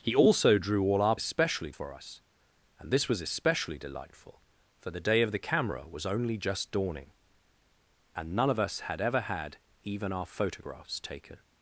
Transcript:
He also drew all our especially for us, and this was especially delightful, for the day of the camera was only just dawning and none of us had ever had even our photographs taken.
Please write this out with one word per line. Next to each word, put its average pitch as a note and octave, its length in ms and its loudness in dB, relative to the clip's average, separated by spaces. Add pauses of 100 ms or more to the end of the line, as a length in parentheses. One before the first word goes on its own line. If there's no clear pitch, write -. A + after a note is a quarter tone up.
He A#2 140 -2
also C#3 420 8
drew G2+ 260 2
all G2 180 4
our G#2+ 140 4
especially - 580 -2
for C#2+ 220 -10
us, - 280 -16 (580)
and D#2+ 120 -8
this C#3 180 2
was G2+ 120 2
especially D#2+ 580 -2
delightful, - 640 -12 (380)
for - 120 -8
the E2+ 100 -6
day A2 200 4
of A2 100 4
the G2+ 80 -4
camera G2 500 -2
was - 160 -8
only A2+ 320 0
just F#2+ 340 -4
dawning E2+ 400 -2 (1040)
and E2 180 -6
none A#2+ 160 2
of A2+ 100 2
us G2+ 220 -2
had D#2+ 200 -6
ever A#2+ 200 2
had E2 360 -6 (260)
even G2+ 300 -4
our F#2 120 -4
photographs - 760 -6
taken. - 380 -12 (240)